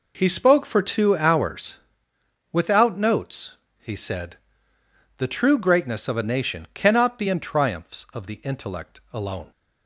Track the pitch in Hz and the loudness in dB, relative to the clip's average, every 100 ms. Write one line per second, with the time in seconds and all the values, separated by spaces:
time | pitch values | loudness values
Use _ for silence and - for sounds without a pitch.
0 | _ - 185 - 254 285 - 214 196 - | _ -2 0 4 4 4 4 0 0 0
1 | 208 175 156 165 90 71 - - _ _ | 2 4 4 2 0 -6 -16 -18 _ _
2 | _ _ _ _ _ 165 165 202 233 190 | _ _ _ _ _ -4 2 4 4 2
3 | 214 170 - - - - _ _ - 101 | 0 0 -2 -10 -10 -14 _ _ -10 -8
4 | - 92 87 - _ _ _ _ _ _ | -4 -6 -6 -14 _ _ _ _ _ _
5 | _ _ 131 - 262 285 185 175 139 110 | _ _ -6 0 2 2 2 2 0 -6
6 | - 113 107 127 127 - - - 202 233 | -4 -4 -2 -2 -4 -8 -14 0 2 4
7 | 240 - 202 180 - 151 135 85 - - | 2 0 -4 -4 -2 0 0 -2 -10 -14
8 | - 120 95 107 139 135 107 90 80 - | -12 -12 -10 -8 -6 -6 -6 -8 -10 -18
9 | _ 113 98 95 78 _ _ _ | _ -8 -6 -8 -12 _ _ _